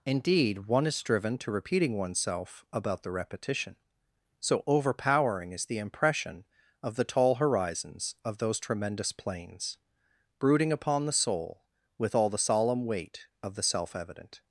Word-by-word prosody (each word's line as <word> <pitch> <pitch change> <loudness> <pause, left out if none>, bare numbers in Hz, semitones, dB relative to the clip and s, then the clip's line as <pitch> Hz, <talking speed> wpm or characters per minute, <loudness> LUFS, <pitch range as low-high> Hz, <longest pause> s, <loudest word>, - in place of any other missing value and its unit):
Indeed 135 - +2
one 130 +6 +4
is 155 - 0
driven 110 +1 +1
to 120 - -6
repeating 115 - +1
oneself 90 -1 -3
about - - -3
the - - -7
repetition, - - -4 0.6
so - - +1
overpowering 135 -8 +2
is 90 - -3
the 120 - -5
impression 105 - 0 0.4
of 120 -4 -6
the 125 - +2
tall 130 +1 +4
horizons 95 - -1
of 110 -2 -5
those 110 -1 0
tremendous 105 -2 -2
plains, 90 -5 -7 0.6
brooding 150 +3 +5
upon 145 -1 0
the 150 - -2
soul - - +1 0.3
with - - -2
all 110 -2 +5
the 105 0 -4
solemn 115 +4 +3
weight 105 -8 -6 0.2
of 100 -1 -8
the 100 - -7
self - - +1
evident. - - -11
115 Hz, 150 wpm, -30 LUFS, 100-140 Hz, 0.6 s, brooding